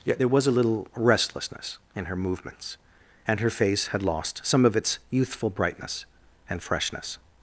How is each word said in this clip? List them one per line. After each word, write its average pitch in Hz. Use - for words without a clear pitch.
Yet -
there 127
was 135
a 131
little 113
restlessness -
in 92
her 90
movements, -
and 110
her 117
face 101
had 98
lost 80
some 131
of 110
its -
youthful 127
brightness -
and 87
freshness. -